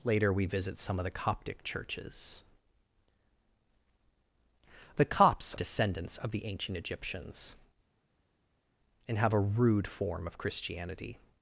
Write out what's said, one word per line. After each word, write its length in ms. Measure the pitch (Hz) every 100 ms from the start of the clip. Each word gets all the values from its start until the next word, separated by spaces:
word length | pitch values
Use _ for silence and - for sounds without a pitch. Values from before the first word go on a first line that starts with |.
Later 300 | 123 107 104
we 120 | 95
visit 340 | 92 98 95 92
some 200 | - 95
of 40 |
the 80 | 90
Coptic 520 | - - 104 - -
churches. 800 | - - - - - - - - - _ _ _ _ _ _ _ _ _ _ _ _ _ _ _ _ _ _ _ _ _ - - - -
The 80 |
Copts 500 | 147 - 190 - -
descendants 640 | - - - 107 85 87 -
of 140 | 113
the 140 | 107
ancient 320 | 107 95 - 95
Egyptians, 800 | - - - 90 80 - - - - _ _ _ _ _ _ _ _ _ _ _ _ _ -
and 100 | 110
have 140 | 113
a 80 | 107
rude 460 | 101 110 120 104 95
form 400 | - 92 87 85
of 120 | -
Christianity. 800 | 104 - - 85 87 87 107 113 _ _